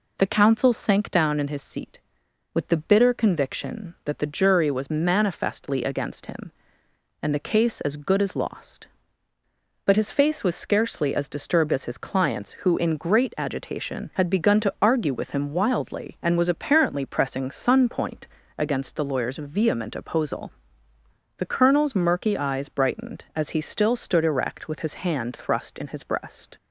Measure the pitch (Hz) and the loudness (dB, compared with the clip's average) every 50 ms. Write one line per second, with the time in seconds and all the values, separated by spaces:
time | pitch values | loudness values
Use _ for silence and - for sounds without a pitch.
0 | _ _ _ - 202 - - 214 208 220 226 - - 254 233 - - - 196 202 | _ _ _ 0 0 2 4 4 6 6 6 6 4 2 2 2 2 2 2 2
1 | 202 - - 175 160 151 147 147 143 139 151 143 - - - - - _ - - | 0 2 2 2 2 4 2 0 0 -2 -4 -6 -8 -6 -8 -8 -8 _ -16 -20
2 | _ _ _ _ _ _ _ _ _ _ _ 165 - _ 170 156 - - 202 214 | _ _ _ _ _ _ _ _ _ _ _ -4 0 _ -2 -2 4 4 6 6
3 | 240 247 240 - 240 208 175 147 139 - - - - - - - - 170 - _ | 6 4 4 2 2 2 2 2 0 -4 -4 -8 -8 -8 -8 -8 -10 -12 -14 _
4 | _ - 147 - 151 147 147 - 190 196 190 175 160 147 139 127 139 - 156 151 | _ -6 -2 -2 -4 -4 0 2 4 4 4 4 4 2 0 -2 -2 -2 -2 0
5 | 165 175 180 202 214 202 - - - - - - - - - - - 139 139 139 | 2 2 2 2 2 0 0 -2 -4 -4 -4 -6 -6 -4 -2 -2 -2 -2 -2 -2
6 | 120 - - - - - - - - - _ _ _ _ _ _ _ _ _ _ | -4 -4 -8 -10 -12 -10 -10 -10 -12 -14 _ _ _ _ _ _ _ _ _ _
7 | _ _ _ _ - 151 147 147 _ - - 214 233 240 - - - 147 143 147 | _ _ _ _ -4 -2 -2 -2 _ 0 2 2 2 2 0 -2 -6 -6 -6 -4
8 | 143 - 190 190 202 190 - 139 92 - - - - - - - - - _ _ | 0 0 2 2 2 0 0 -2 -4 -4 -4 -12 -18 -20 -20 -20 -20 -20 _ _
9 | _ _ _ _ _ _ _ _ _ _ _ _ _ _ _ _ _ - 196 208 | _ _ _ _ _ _ _ _ _ _ _ _ _ _ _ _ _ 2 4 4
10 | 208 - - - 285 302 294 - - 185 165 - - - 202 208 226 - - - | 2 0 2 4 4 4 2 0 -2 -2 -2 -2 -2 0 2 2 2 -2 -2 -2
11 | 151 143 - - 147 - - 139 - - - 170 156 147 151 131 - - 120 - | -2 0 0 -2 -4 -4 -6 -8 -4 0 2 2 2 2 0 -2 -2 -6 -8 -8
12 | - - - 190 180 143 113 113 104 - - - - 180 170 - - 165 160 147 | -12 -4 0 0 2 2 0 -4 -6 -10 -16 -2 0 0 2 2 2 0 -2 -2
13 | - 165 196 233 262 240 - - 147 135 - - - - - - - - - - | 0 2 2 2 2 0 -4 -6 -6 -4 -6 -8 -8 -8 -8 -8 -6 -8 -8 -8
14 | - - _ - 185 170 185 175 160 208 208 214 - 208 - _ - 220 262 254 | -10 -6 _ -2 0 2 2 2 4 4 4 4 2 0 0 _ 2 2 2 2
15 | 190 147 131 - 127 - - 139 143 143 143 170 196 247 254 160 131 - - - | 0 -2 -2 -2 -6 -4 -2 -4 -2 -2 -2 0 0 0 0 -2 -2 -4 -8 -10
16 | - - - _ - 170 175 170 170 175 170 - - - 285 320 294 - - 143 | -10 -12 -14 _ -2 0 2 2 2 0 -2 -4 0 2 2 2 2 2 -2 -6
17 | 135 - - - 139 - - 139 135 135 - - - - 262 269 254 233 - - | -6 -2 0 0 0 0 0 -4 -4 -4 -6 -2 2 2 4 4 4 2 0 -4
18 | 110 - - - - - - _ _ _ _ - 156 143 139 131 139 - _ - | -4 -4 -6 -12 -20 -20 -20 _ _ _ _ -4 -2 -2 -2 -4 -4 -6 _ -4
19 | 147 139 139 131 117 120 139 - 147 143 147 202 226 226 135 117 110 101 - - | -2 -2 0 -2 -2 -2 -4 -6 -10 -4 -2 0 2 2 2 0 -4 -6 -8 -10
20 | - - - 160 156 143 - - - - _ _ _ _ _ _ _ _ _ _ | -8 -2 -2 -2 -2 -2 -4 -8 -8 -12 _ _ _ _ _ _ _ _ _ _
21 | _ _ _ _ _ _ _ - 180 _ - - 254 262 277 294 302 285 - 226 | _ _ _ _ _ _ _ -8 -6 _ 2 4 4 6 6 4 2 0 0 0
22 | 175 170 175 180 - 220 208 - 143 139 135 135 143 - _ - 135 131 - - | 2 2 0 0 0 -2 -2 0 -2 -2 -2 -4 -6 -6 _ 0 0 0 0 -4
23 | - - - - - _ _ 160 151 - - 156 151 - - - 208 220 247 233 | -10 -12 -12 -14 -16 _ _ -4 -4 -2 -4 -6 -4 -4 -2 0 0 0 0 -2
24 | - - - 165 156 160 147 127 - - - - - - 156 - - 156 - - | -2 0 0 2 2 2 0 0 -2 -4 -6 -10 -8 -8 -6 -4 -6 -6 -6 -4
25 | - 180 160 135 113 120 123 - - - 123 120 - - _ - 147 - - 143 | -2 -2 -2 -2 -2 -4 -8 -8 -2 -2 -2 -2 -2 -8 _ -10 -8 -8 -8 -10
26 | - - - - - 156 - - - - - _ _ _ | -4 -4 -4 -4 -4 -10 -14 -14 -16 -16 -18 _ _ _